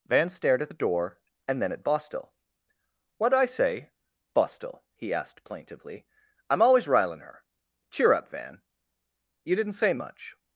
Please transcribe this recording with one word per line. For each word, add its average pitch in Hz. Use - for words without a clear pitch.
Van 151
stared 135
at 147
the -
door 90
and 135
then 92
at -
Bostil. -
"What'd 247
I 262
say, 107
Bostil?" -
he 101
asked, -
plaintively. 87
"I'm 147
always 247
r'ilin' 95
her." -
"Cheer 220
up, 87
Van. 67
You 175
didn't 208
say 196
much. -